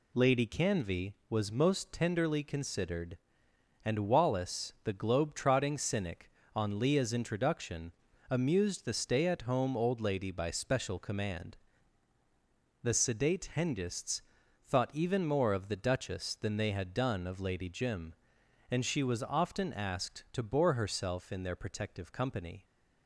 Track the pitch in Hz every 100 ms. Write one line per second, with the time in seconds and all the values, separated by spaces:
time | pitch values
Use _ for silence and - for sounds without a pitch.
0 | _ 123 127 123 113 - 180 196 104 90
1 | 95 - _ 110 101 113 170 190 - -
2 | 170 170 165 151 143 143 139 - 87 85
3 | 85 92 _ _ _ _ _ _ 110 107
4 | 101 131 170 98 87 - - - - 98
5 | 107 127 156 - 139 135 143 147 - 117
6 | 87 85 - _ _ 110 104 101 127 143
7 | 117 120 113 104 131 165 - 82 82 -
8 | _ _ - 127 131 185 208 180 - 113
9 | - 127 175 175 123 127 131 127 117 120
10 | 107 95 95 87 85 - - 131 - 90
11 | - 101 101 87 98 - _ _ _ _
12 | _ _ _ _ _ _ _ _ 120 110
13 | - 110 143 185 - - 170 107 87 -
14 | - - - _ _ _ - 135 117 147
15 | 175 196 160 147 117 98 98 98 123 131
16 | - 92 - - 110 104 107 98 92 95
17 | 127 98 90 92 95 92 90 - 127 98
18 | 82 - _ _ _ _ - 127 120 151
19 | 131 117 127 143 175 - 185 101 101 92
20 | - - - - 110 139 175 123 104 -
21 | 95 90 - 95 92 87 - - 107 -
22 | 87 - 131 110 85 95 _ _ _ _